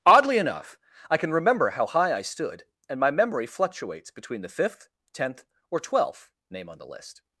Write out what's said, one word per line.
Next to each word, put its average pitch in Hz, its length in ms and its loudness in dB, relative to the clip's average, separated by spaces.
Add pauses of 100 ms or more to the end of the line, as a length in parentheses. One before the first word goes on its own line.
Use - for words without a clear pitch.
Oddly 262 340 8
enough, 104 400 -6 (320)
I 160 60 2
can 160 140 2
remember 165 380 2
how 120 160 0
high 170 260 0
I 101 120 -4
stood, - 400 -8 (260)
and 135 100 -8
my 135 120 2
memory 165 340 0
fluctuates 120 640 -6
between 107 320 -10
the 90 80 -10
fifth, - 400 -6 (240)
tenth, 131 320 -8 (240)
or 170 100 -4
twelfth, - 520 -2 (180)
name - 200 -12
on 82 100 -18
the 64 80 -18
list. - 340 -18 (200)